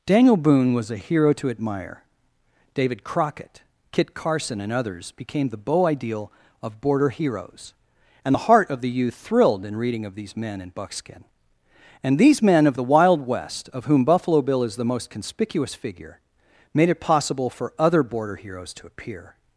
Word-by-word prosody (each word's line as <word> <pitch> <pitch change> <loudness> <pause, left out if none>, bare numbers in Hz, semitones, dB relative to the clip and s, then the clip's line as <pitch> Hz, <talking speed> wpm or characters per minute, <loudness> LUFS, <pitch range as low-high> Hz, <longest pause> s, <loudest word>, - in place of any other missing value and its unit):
Daniel 225 +4 +7
Boone 140 -6 +4
was 120 -2 -3
a 115 - -7
hero 150 - +2
to 140 -2 -3
admire; 105 -5 -9 0.7
David 130 -3 -2
Crockett, 155 -4 -5 0.3
Kit - - -2
Carson, 160 -8 -4
and 100 +3 -7
others 105 -8 -6
became 135 +1 -5
the 110 -3 -13
beau 165 - +1
ideal 115 -9 -4 0.3
of 110 -1 -11
border 140 0 +1
heroes, 135 - -8 0.5
and 135 - +2
the 135 - +1
heart 220 -6 +6
of 140 -3 -5
the 125 0 -4
youth 125 -1 -2
thrilled 170 - +2
in 105 0 -10
reading 115 -1 -4
of 100 -2 -13
these 105 -1 -13
men 110 -3 -7
in 90 - -15
buckskin. 90 - -12 0.8
And 135 +1 +1
these 285 0 +7
men 175 -8 +6
of 140 -3 +2
the 130 - -4
wild 155 +2 +5
West, 125 -1 -6
of 130 - -9
whom 145 -4 +3
Buffalo 165 -3 +3
Bill 130 -2 0
is 115 -5 -4
the 120 - -5
most 120 -1 -4
conspicuous 135 - -5
figure, - - -13 0.6
made 165 +3 +5
it 170 - -1
possible 135 -5 0
for 120 - -9
other 160 -1 +4
border 110 -4 -7
heroes 90 -2 -14
to - - -18
appear. - - -15
130 Hz, 180 wpm, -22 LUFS, 110-155 Hz, 0.8 s, Daniel